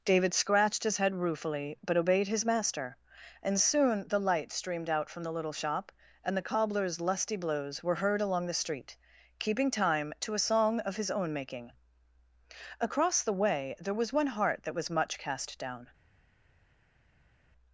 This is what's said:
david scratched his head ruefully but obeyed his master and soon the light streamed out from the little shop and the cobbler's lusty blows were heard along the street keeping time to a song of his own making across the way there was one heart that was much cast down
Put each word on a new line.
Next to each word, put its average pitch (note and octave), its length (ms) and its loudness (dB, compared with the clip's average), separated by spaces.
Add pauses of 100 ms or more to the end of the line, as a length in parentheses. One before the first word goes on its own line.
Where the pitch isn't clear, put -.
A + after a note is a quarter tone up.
david F#3 300 4
scratched G#3 500 2
his G#3+ 140 0
head G3 160 2
ruefully D3+ 720 -2
but F3 100 0
obeyed F#3 320 4
his G#3+ 160 -2
master G#3 540 -2 (460)
and G3 180 0
soon A#3+ 460 4
the G3+ 100 0
light F3+ 340 0
streamed E3+ 380 -4
out D#3 220 0
from E3+ 100 -8
the E3 100 -4
little D#3+ 220 -2
shop D#3 380 -4 (320)
and F#3+ 120 -2
the F#3+ 60 0
cobbler's G3+ 580 0
lusty F#3 360 0
blows D3 480 -4
were F3 100 2
heard G3+ 260 2
along F#3 280 0
the F3 60 -4
street - 440 -6 (400)
keeping A3+ 320 0
time D#3 420 0 (100)
to G#3+ 120 -4
a G#3 60 0
song A3 400 4
of F#3+ 160 -4
his G3+ 160 -4
own E3+ 220 0
making B2+ 380 -8 (1080)
across D#4+ 460 2
the G3+ 120 0
way D#3 400 2
there F#3+ 160 -4
was A3 180 0
one C#4 220 2
heart G3+ 300 0
that D#3 100 -4
was D#3 160 -4
much D#3+ 300 0
cast - 400 -6
down B2+ 280 -8 (1900)